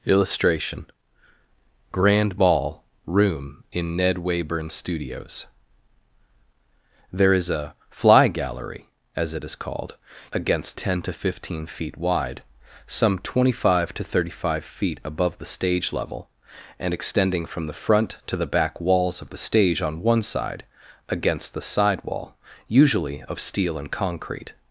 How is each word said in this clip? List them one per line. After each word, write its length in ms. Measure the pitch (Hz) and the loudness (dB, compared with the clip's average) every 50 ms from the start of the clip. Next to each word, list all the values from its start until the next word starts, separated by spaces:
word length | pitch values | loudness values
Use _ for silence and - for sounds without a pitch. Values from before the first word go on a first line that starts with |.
| _ | _
Illustration: 800 | 107 98 98 98 - - - - 90 82 78 - - - 73 73 _ _ _ _ _ _ _ _ _ _ _ _ _ _ _ _ _ _ _ _ _ | 4 4 4 4 2 0 2 2 2 2 2 -4 -6 -8 -10 -12 _ _ _ _ _ _ _ _ _ _ _ _ _ _ _ _ _ _ _ _ _
GRAND 440 | - 95 95 101 101 104 107 104 90 | -2 2 4 4 4 4 2 0 2
BALL 480 | 92 95 90 82 71 69 73 78 - _ _ _ _ _ | 4 4 6 6 4 0 -4 -8 -10 _ _ _ _ _
ROOM 580 | - 85 98 104 98 85 - 69 67 73 - - _ | 0 2 4 4 4 2 -2 -8 -10 -12 -16 -20 _
IN 240 | - 90 85 82 85 | -6 -4 -4 -2 0
NED 220 | 90 90 92 90 | 2 2 2 0
WAYBURN 540 | 90 85 90 87 87 82 73 82 82 78 78 | 0 -2 -2 -2 -2 -2 -2 -4 -4 -4 -4
STUDIOS 760 | - - - - 87 76 73 65 64 65 - - - - - - _ _ _ _ _ _ _ _ _ _ _ _ _ _ _ _ _ _ _ _ _ _ _ _ _ _ _ _ _ _ _ _ 95 | -6 -4 -2 -2 -4 -4 -4 -6 -8 -10 -8 -6 -6 -6 -6 -8 _ _ _ _ _ _ _ _ _ _ _ _ _ _ _ _ _ _ _ _ _ _ _ _ _ _ _ _ _ _ _ _ 0
There 220 | 92 98 95 95 | 2 4 4 4
is 160 | 92 85 85 | 2 0 -2
a 240 | 82 76 73 76 - _ _ | -4 -4 -4 -8 -12 _ _
"fly 400 | _ - - - 107 107 127 143 | _ -10 2 6 8 8 8 6
gallery," 600 | 110 80 82 71 65 60 64 58 53 - - - _ _ _ _ _ _ | 4 0 -4 -6 -6 -6 -8 -10 -10 -12 -14 -16 _ _ _ _ _ _
as 200 | 85 85 78 80 | -4 -4 -4 -4
it 80 | 78 73 | -8 -6
is 120 | 78 - | -6 -8
called, 420 | _ - - - - - - - _ _ - - - - - - | _ -6 -8 -6 -6 -8 -10 -12 _ _ -20 -20 -20 -18 -6 -6
against 440 | 87 82 98 87 80 - - | -4 0 0 0 0 -2 -6
ten 300 | - - - 101 92 90 | -6 -4 -2 -2 -2 -2
to 100 | 85 - | -2 -6
fifteen 560 | 87 - - 92 87 - - - 85 80 80 - | -8 -2 -4 -4 -4 -4 -8 -8 -6 -6 -6 -10
feet 280 | - - 82 73 - | -6 -6 -6 -6 -6
wide, 460 | 69 85 87 90 80 69 64 60 - - _ - _ - - - - - - | -4 -2 0 0 0 0 -4 -8 -12 -16 _ -20 _ -20 -20 -20 -20 -8 -4
some 320 | - - 120 104 98 90 | 0 2 4 2 2 0
twenty 320 | - - - 127 127 131 | -4 -2 0 2 2 2
five 420 | 120 - - 101 90 87 87 - - | 2 2 2 4 4 4 0 -2 -4
to 80 | - | -8
thirty 300 | 101 - - 92 85 85 | -8 0 0 0 0 0
five 320 | - - - 85 80 80 - | -6 -4 -4 -2 -2 -2 -6
feet 340 | - - - 104 90 76 - - | -10 -6 -2 -2 -2 -2 -4 -8
above 340 | - 78 78 90 87 90 - | -10 -2 -2 -2 -2 -2 -4
the 80 | - | -4
stage 460 | - - - - 92 90 90 - - | -4 -2 0 0 0 0 0 0 -2
level 380 | - 67 - - - 60 - _ _ _ _ - - - - - - _ | -4 -4 -4 -6 -8 -12 -12 _ _ _ _ -20 -20 -20 -20 -20 -12 _
and 120 | - 90 | -4 -4
extending 540 | 87 - - - - 104 95 95 90 85 82 | -2 0 -2 0 2 2 2 2 0 -2 -4
from 220 | - - 87 80 76 | -4 -6 -6 -4 -6
the 120 | 76 - | -6 -6
front 380 | - - 107 104 113 - - - _ | 2 4 4 4 4 0 -6 -12 _
to 100 | - - | -6 -2
the 100 | 87 85 | -2 -2
back 340 | 76 - 87 80 80 - - | 0 0 0 0 0 -4 -2
walls 420 | 85 90 92 92 90 90 87 - | 2 2 4 4 4 0 -2 -6
of 80 | - - | -10 -8
the 80 | - - | -6 -4
stage 440 | - - - 110 101 90 82 - | -2 2 4 4 4 4 2 0
on 200 | 92 78 78 82 | -2 -4 -4 0
one 220 | 90 113 117 117 107 | 2 2 2 4 2
side, 400 | - - - 57 53 50 - - _ _ _ - - - _ _ - | 0 0 -2 -4 -4 -8 -10 -14 _ _ _ -20 -20 -20 _ _ -6
against 440 | - 87 - 92 82 76 - - - | -6 0 0 0 0 0 -6 -8 -8
the 80 | - | -6
side 380 | - - - 104 104 104 95 - | -4 -2 0 2 2 2 0 -2
wall, 320 | - - - - - - _ _ _ - - - _ | -6 -6 -6 -6 -8 -12 _ _ _ -20 -20 -20 _
usually 560 | _ 110 127 147 139 - 95 80 69 71 71 - - | _ 6 6 6 6 4 0 0 -2 -6 -8 -8 -8
of 100 | 82 - | -2 -2
steel 400 | - - - 104 92 87 78 73 | -2 0 0 0 -2 0 -2 -6
and 140 | 71 - | -6 -8
concrete. 640 | - - 104 92 87 82 - - - - - - - _ _ _ | -4 -4 -2 -4 -4 -6 -6 -8 -8 -10 -10 -16 -18 _ _ _